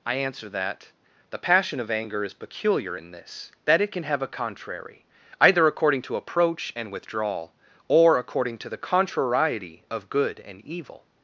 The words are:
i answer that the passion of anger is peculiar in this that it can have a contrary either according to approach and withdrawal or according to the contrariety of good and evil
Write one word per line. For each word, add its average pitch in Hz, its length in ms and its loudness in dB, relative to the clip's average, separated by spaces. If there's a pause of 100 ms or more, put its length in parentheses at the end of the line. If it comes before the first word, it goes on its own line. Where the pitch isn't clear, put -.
i 120 100 -2
answer 135 340 -4
that 95 420 -4 (380)
the 107 80 -8
passion 180 420 2
of 113 120 -4
anger 110 320 -2
is 98 100 -6
peculiar 110 640 -2
in 85 160 -12
this - 400 -16 (140)
that 165 160 4
it 202 100 0
can 180 120 -4
have 143 180 -2
a 135 60 -4
contrary 101 800 -8 (360)
either 165 260 6
according 147 360 2
to 120 120 -4
approach 170 600 0
and 113 160 -6
withdrawal 98 640 -4 (340)
or 160 300 6
according 123 420 -2
to 117 100 -10
the 104 80 -6
contrariety 131 1120 0
of 107 180 -6
good 123 320 0
and 98 240 -16
evil 165 400 -12 (180)